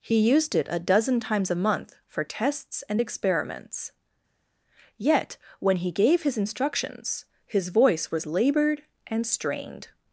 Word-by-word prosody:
He 225 Hz, -, +1 dB
used 285 Hz, +8 st, +4 dB
it -, -, +2 dB
a 170 Hz, -, -1 dB
dozen 215 Hz, +8 st, +3 dB
times 210 Hz, -5 st, -1 dB
a -, -, +1 dB
month 205 Hz, +4 st, -1 dB
for 155 Hz, -, -3 dB
tests 270 Hz, -, -3 dB
and 210 Hz, +2 st, 0 dB
experiments, 205 Hz, -5 st, -2 dB, 1.0 s
yet 275 Hz, +9 st, +1 dB, 0.2 s
when 190 Hz, -1 st, +3 dB
he 180 Hz, 0 st, -2 dB
gave 260 Hz, -, +4 dB
his 280 Hz, -5 st, 0 dB
instructions 220 Hz, +8 st, -2 dB, 0.2 s
his 195 Hz, -5 st, -1 dB
voice 220 Hz, -4 st, +4 dB
was 160 Hz, -1 st, -3 dB
labored 295 Hz, -, +2 dB, 0.2 s
and 225 Hz, 0 st, -2 dB
strained. 230 Hz, -, -3 dB
220 Hz, 140 wpm, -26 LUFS, 185-270 Hz, 1.0 s, used